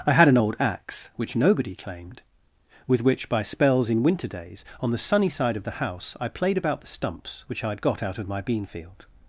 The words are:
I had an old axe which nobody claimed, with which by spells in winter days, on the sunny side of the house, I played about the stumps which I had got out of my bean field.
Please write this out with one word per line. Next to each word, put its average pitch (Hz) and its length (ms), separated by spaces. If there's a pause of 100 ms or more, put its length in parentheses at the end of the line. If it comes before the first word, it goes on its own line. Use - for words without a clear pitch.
I 147 80
had 156 140
an 127 100
old 110 240
axe - 560
which 113 200
nobody 131 400
claimed, 90 460 (680)
with 123 140
which 127 260
by 110 140
spells 127 480
in 117 120
winter 175 260
days, 90 360 (160)
on 120 120
the 117 60
sunny 208 320
side 120 260
of 101 80
the 107 80
house, 92 480
I 120 80
played 180 300
about 160 220
the - 80
stumps - 600
which - 160
I 110 60
had 104 120
got 127 200
out 98 160
of 98 100
my 98 140
bean 107 240
field. 87 400 (220)